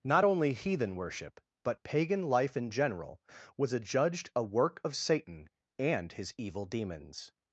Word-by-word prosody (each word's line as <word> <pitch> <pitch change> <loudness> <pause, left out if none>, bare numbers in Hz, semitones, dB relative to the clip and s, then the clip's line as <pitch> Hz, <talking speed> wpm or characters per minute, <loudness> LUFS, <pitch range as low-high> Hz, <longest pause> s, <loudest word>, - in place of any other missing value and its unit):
Not 165 +9 +7
only 165 -9 +5
heathen 120 - -1
worship, 90 -3 -8 0.2
but - - -3
pagan 165 +6 +1
life 130 -1 +3
in 120 -1 -2
general, 115 - -1 0.4
was 140 -1 0
adjudged 130 - +1
a 120 - +2
work 115 - +1
of 150 -3 -3
Satan 90 - 0 0.3
and 85 -2 0
his 95 -4 -8
evil 100 -3 -7
demons. 90 -8 -7
125 Hz, 150 wpm, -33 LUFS, 100-150 Hz, 0.4 s, Not